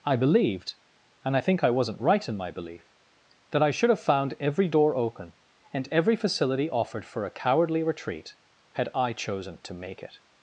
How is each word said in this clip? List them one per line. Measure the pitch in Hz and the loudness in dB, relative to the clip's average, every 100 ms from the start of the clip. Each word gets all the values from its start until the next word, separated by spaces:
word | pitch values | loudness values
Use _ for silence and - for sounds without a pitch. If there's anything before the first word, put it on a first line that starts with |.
I | - | 0
believed, | 131 131 214 165 95 - - _ _ _ _ | 2 4 4 4 -2 -8 -16 _ _ _ _
and | 135 | 0
I | 135 | 0
think | 151 185 | 2 2
I | 131 | 4
wasn't | 123 113 104 | 2 0 0
right | 127 202 - | 2 2 0
in | 104 | -6
my | 90 | -6
belief, | 82 85 85 _ _ _ _ _ _ _ | -8 -10 -12 _ _ _ _ _ _ _
that | 147 | 2
I | 147 | 2
should | 135 240 | 2 2
have | 220 | 2
found | - 139 139 - | 2 0 0 -2
every | 139 147 185 | -2 0 2
door | 156 151 | 4 4
open, | 127 117 - 87 _ _ _ _ | 2 -2 -6 -18 _ _ _ _
and | 135 131 | -8 0
every | 160 170 | 0 2
facility | 226 202 - 135 131 156 | 0 -2 0 0 0 -2
offered | 117 110 113 | -2 -2 -6
for | - 117 | -8 -6
a | 101 | -6
cowardly | - 127 139 170 160 | -4 0 2 2 0
retreat | 160 156 - 80 - - _ _ _ | 0 -2 -6 -8 -12 -20 _ _ _
had | - 123 | -6 -4
I | 135 123 | -2 -2
chosen | 113 - 98 92 87 | -2 -6 -6 -8 -14
to | - | -12
make | 90 92 - | -10 -10 -12
it. | - - _ _ | -16 -18 _ _